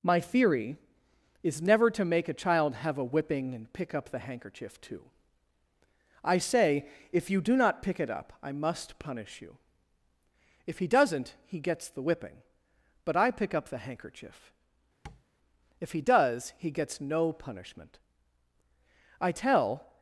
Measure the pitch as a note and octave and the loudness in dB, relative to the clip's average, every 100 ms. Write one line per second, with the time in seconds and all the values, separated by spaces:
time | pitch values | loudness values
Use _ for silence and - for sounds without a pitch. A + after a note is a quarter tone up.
0 | F3 F3 E3+ B3 A#3 C3+ A2 D3+ _ _ | 4 2 2 4 4 4 -2 -10 _ _
1 | _ _ _ _ E3+ C#3 F3 A3 A#3 A3 | _ _ _ _ -4 -2 4 6 4 2
2 | F3+ E3+ E3+ C#3+ F#3 E3+ D3 A#2+ D#3 C#3 | 0 0 0 -4 2 2 2 -2 -4 -4
3 | B2+ D#3 D#3 C#3+ C3 B2 A2 - F3 D3+ | 0 0 0 -4 -4 -8 -12 -8 -6 -6
4 | - C3 - B2 G2+ - G#2 - - F#2+ | -6 -10 -8 -10 -12 -12 -14 -14 -16 -16
5 | B1 _ _ _ _ _ _ _ _ _ | -16 _ _ _ _ _ _ _ _ _
6 | _ _ - F3+ - B3 F3 C#3+ - - | _ _ 0 0 2 4 4 2 -2 -20
7 | - F3 E3 F#3+ F3 C4 A3+ - G3 F3+ | -2 -2 0 0 2 4 4 2 -4 -2
8 | C3+ F2+ - - C#3+ C#3+ D#3 E3+ - - | -4 -4 -8 -12 -10 -4 -4 -4 -12 -14
9 | D3+ A#2+ G2+ - E2 - _ _ _ _ | -10 -10 -12 -16 -20 -20 _ _ _ _
10 | _ _ _ _ _ _ - - E3+ B3+ | _ _ _ _ _ _ -12 -6 4 6
11 | C#4 D3+ B2 - _ E3+ F3 E3+ - - | 6 2 -4 -14 _ -6 -4 -4 -6 -4
12 | C3+ E3 E2+ - _ _ _ _ _ _ | 0 0 -2 -18 _ _ _ _ _ _
13 | - E3 A#3 B3 G3+ D#3+ - B2 A2+ A#2+ | -2 2 0 0 -2 -2 -4 -10 -10 -12
14 | - - - - - _ _ _ _ _ | -16 -18 -20 -20 -20 _ _ _ _ _
15 | - - _ _ _ _ _ _ D#3+ D#3+ | -20 -20 _ _ _ _ _ _ -6 -2
16 | D3 B3 C3+ A#2+ - _ E3 D3 D3 - | 4 6 4 0 -10 _ -6 -4 -6 -6
17 | C#3+ D#3 E3 D#3 - G2 - - D#2+ _ | -4 0 0 -2 -12 -14 -16 -20 -20 _
18 | _ _ _ _ _ _ _ _ _ _ | _ _ _ _ _ _ _ _ _ _
19 | _ _ F3+ E3 B3+ A#3 G#2+ C3+ - _ | _ _ -4 -2 2 2 2 -4 -10 _